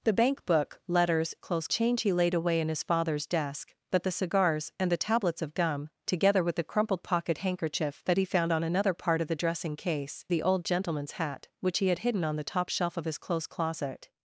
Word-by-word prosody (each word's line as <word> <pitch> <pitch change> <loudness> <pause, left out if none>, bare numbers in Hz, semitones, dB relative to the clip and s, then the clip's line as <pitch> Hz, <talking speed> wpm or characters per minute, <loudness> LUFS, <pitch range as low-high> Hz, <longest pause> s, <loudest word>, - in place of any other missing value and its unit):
The 220 - +4
bank 250 +7 +2
book, 160 -5 +1
letters, 170 -2 +2
clothes 165 -2 -3
change 235 +1 +2
he 200 -4 +3
laid 175 0 +3
away 165 -1 +2
in 160 - -1
his 160 - -1
father's 165 -3 0
desk, 150 -4 -3
but 185 -2 +2
the 190 - 0
cigars 175 -4 +1
and 185 -1 +1
the 175 - +2
tablets 205 -7 +1
of 155 -2 -5
gum, 155 -4 0 0.2
together 190 +1 +4
with 170 -1 -1
the 170 - 0
crumpled 210 +1 0
pocket 170 -4 -1
handkerchief 160 -6 -2
that 180 +1 +3
he 190 -1 0
found 170 -2 +3
on 160 0 +1
another 185 +4 +2
part 165 -1 +1
of - - -6
the 165 - -1
dressing 165 0 -2
case, 150 -4 -4
the 170 -3 +1
Old 185 -1 +2
Gentleman's 170 -6 -1
hat, 150 -6 -5
which 185 -1 +1
he 195 - +2
had 180 -2 +2
hidden 215 -7 0
on 155 -1 -1
the 150 - -3
top 180 +4 -2
shelf 175 -2 -1
of 170 - -3
his 160 -2 -2
clothes 165 -2 -3
closet. 160 -5 -4
170 Hz, 225 wpm, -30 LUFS, 160-185 Hz, 0.2 s, The